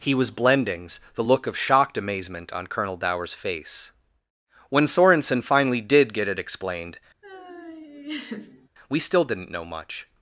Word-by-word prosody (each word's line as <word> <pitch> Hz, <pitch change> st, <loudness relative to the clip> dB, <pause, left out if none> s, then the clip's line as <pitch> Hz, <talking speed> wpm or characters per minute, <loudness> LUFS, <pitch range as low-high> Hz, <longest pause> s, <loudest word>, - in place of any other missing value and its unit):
He 140 Hz, -2 st, +1 dB
was 130 Hz, -3 st, 0 dB
blendings 120 Hz, -8 st, +1 dB
the -, -, -3 dB
look 130 Hz, +3 st, +2 dB
of -, -, -5 dB
shocked 135 Hz, 0 st, +3 dB
amazement 95 Hz, -4 st, -7 dB
on 90 Hz, 0 st, -7 dB
Colonel 95 Hz, 0 st, -4 dB
Dower's 90 Hz, -1 st, -4 dB
face. -, -, -6 dB, 0.8 s
"When 145 Hz, +2 st, +4 dB
Sorensen 150 Hz, -8 st, +5 dB
finally 135 Hz, -4 st, +3 dB
did 135 Hz, 0 st, +5 dB
get 105 Hz, -1 st, -1 dB
it 100 Hz, -1 st, -3 dB
explained, 85 Hz, -2 st, -6 dB, 1.9 s
we 145 Hz, +3 st, 0 dB
still 175 Hz, +2 st, +3 dB
didn't 90 Hz, -, -7 dB
know 85 Hz, -, -7 dB
much. 80 Hz, -2 st, -11 dB
115 Hz, 140 wpm, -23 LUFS, 90-135 Hz, 1.9 s, Sorensen